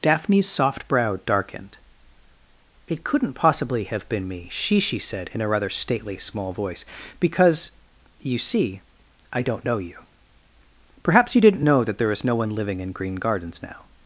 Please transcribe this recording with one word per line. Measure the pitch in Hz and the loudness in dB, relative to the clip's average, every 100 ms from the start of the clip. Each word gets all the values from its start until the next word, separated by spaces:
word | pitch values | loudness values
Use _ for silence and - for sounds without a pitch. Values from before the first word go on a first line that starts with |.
Daphne's | 156 156 - 196 - | 2 2 4 2 4
soft | - 165 - - | 2 0 0 0
brow | 131 113 95 - | 2 2 -2 0
darkened. | 101 - 101 98 - - - - - - _ _ _ _ _ - | 0 0 -10 -16 -20 -20 -20 -20 -20 -20 _ _ _ _ _ -8
"It | 160 | -8
couldn't | - 285 190 | -2 -2 -2
possibly | 123 - 139 123 123 | 2 2 2 -2 -4
have | 101 107 - | -4 -8 -4
been | 104 95 | -4 -4
me," | 90 82 | -8 -10
she | - - 208 | -6 2 2
she | - 113 | 2 -4
said | - 101 90 | -4 -6 -6
in | 110 | -4
a | 107 | 0
rather | 107 98 | 0 -2
stately | - - 117 110 95 | -4 -4 -4 -4 -4
small | - 107 95 | -4 -2 -6
voice, | 92 98 85 - - - - | -4 -6 -6 -12 -16 -18 -2
"because, | 170 - 180 156 - - _ _ _ _ | -2 6 6 4 -4 -12 _ _ _ _
you | 135 120 | -4 -2
see, | - 233 117 95 _ _ _ _ _ | 0 0 0 -4 _ _ _ _ _
I | 123 | -4
don't | 123 110 143 | -2 -2 -2
know | 113 | -2
you. | 87 - - _ _ _ _ _ _ _ _ - | -4 -12 -20 _ _ _ _ _ _ _ _ -4
Perhaps | - 190 233 | 2 4 4
you | 247 | 6
didn't | 208 185 | 6 6
know | 147 139 | 4 4
that | 110 101 | 2 0
there | 110 | 0
is | 104 | 0
no | 127 | 0
one | 117 110 | 0 0
living | 107 101 92 | -2 -4 -4
in | 92 | -6
Green | 92 95 | -6 -6
Gardens | 92 113 104 85 - | -4 -2 -2 -4 -12
now?" | - - - - | -14 -16 -20 -20